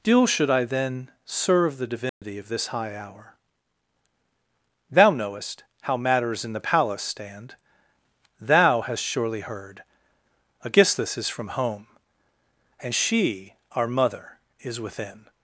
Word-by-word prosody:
Still 245 +3 +6
should 150 -10 +2
I 130 -2 +3
then 130 0 -4
Serve 175 -6 +2
the 130 - -4
divinity 120 -4 -8
of 100 +1 -14
this 115 - -2
high 110 -4 -6
hour! 105 +2 -16 1.5
Thou - - +8
knowest 100 -1 -7 0.2
how 135 - -1
matters 125 -3 0
in 115 -2 -8
the 110 - -5
palace 145 -8 +1
stand. 105 +4 -9 0.9
Thou - - +5
hast - - -4
surely 115 -3 -3
heard, 100 -2 -13 0.8
Aegisthus - - +4
is - - -3
from - - -6
home, 110 -5 -4 0.9
And 120 -1 -4
she, 105 - 0 0.2
our 120 -2 -1
mother, 125 0 -2 0.2
is 120 -1 -8
within. 110 -1 -10
115 Hz, 130 wpm, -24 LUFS, 105-130 Hz, 1.5 s, Thou